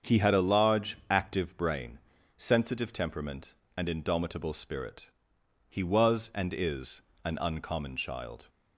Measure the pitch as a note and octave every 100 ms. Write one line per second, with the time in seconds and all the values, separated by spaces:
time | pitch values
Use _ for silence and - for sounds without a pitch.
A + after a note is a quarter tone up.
0 | - A2+ G#2 G2+ F#2 G2+ A2 G#2+ G2+ -
1 | - F#2+ - G2 F2 - E2+ C#2+ A#1+ A1+
2 | _ _ _ - - A#2 A2+ A#2+ A#2 -
3 | F2 D#2 D2 C2+ - _ _ - E2+ D#2+
4 | D#2 E2+ E2+ D#2+ D#2+ D2+ - C#2+ A#1 -
5 | - _ _ _ _ _ _ - F2+ G#2
6 | A2+ A#2 - G2+ F2+ - F2 C#2 C2 -
7 | _ _ E2 D#2+ E2+ D#2 - E2 C#2+ C2
8 | - B1+ A#1+ A#1 - _ _